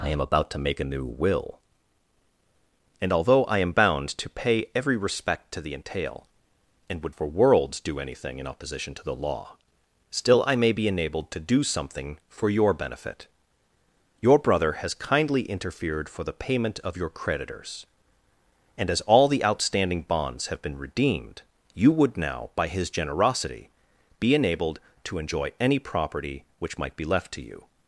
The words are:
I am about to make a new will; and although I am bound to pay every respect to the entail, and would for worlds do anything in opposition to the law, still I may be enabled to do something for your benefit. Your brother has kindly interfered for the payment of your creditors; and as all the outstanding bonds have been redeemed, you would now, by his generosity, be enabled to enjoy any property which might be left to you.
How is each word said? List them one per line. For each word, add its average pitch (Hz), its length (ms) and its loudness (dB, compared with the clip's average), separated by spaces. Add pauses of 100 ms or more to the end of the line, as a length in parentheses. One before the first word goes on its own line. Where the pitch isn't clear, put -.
I 73 60 -4
am 76 120 0
about 76 300 2
to - 60 -6
make 71 220 -2
a 69 60 -2
new 67 200 -6
will; 71 540 -2 (1400)
and 92 140 0
although 120 300 6
I 104 160 0
am 90 120 0
bound 82 460 4
to - 140 -10
pay 113 420 0
every 135 240 0
respect - 540 -4
to 90 100 -10
the 73 140 -8
entail, 69 520 -8 (640)
and 87 140 -4
would 78 120 -6
for 78 160 -6
worlds 80 540 4
do 73 200 -6
anything 67 380 -8
in 67 80 -10
opposition 69 480 -10
to - 100 -16
the 65 120 -4
law, 65 420 -6 (540)
still 120 340 6
I 135 100 2
may 117 180 4
be 107 140 0
enabled 80 440 -2
to - 80 -8
do 120 240 2
something 73 560 -6 (100)
for 107 220 0
your 104 240 4
benefit. 67 500 -10 (960)
Your 127 160 8
brother 82 360 4
has - 200 -6
kindly 143 480 0
interfered 87 680 -4
for - 160 -10
the - 160 -8
payment 117 440 -2
of 85 140 -6
your 87 120 -4
creditors; - 800 -8 (880)
and 90 140 -2
as 87 100 0
all 127 260 6
the 143 160 2
outstanding 95 600 0
bonds 71 440 -4
have - 140 -6
been 73 160 -8
redeemed, 69 640 -2 (320)
you 117 180 6
would 151 240 2
now, 65 400 -6
by 82 120 0
his 87 240 -4
generosity, 76 800 -2 (480)
be 120 160 4
enabled 85 440 0 (260)
to - 120 -6
enjoy 76 420 -4
any 131 200 2
property 73 680 -4 (140)
which - 180 -6
might 69 180 -6
be 78 100 -6
left 87 260 -2
to - 100 -12
you. 50 240 -16 (220)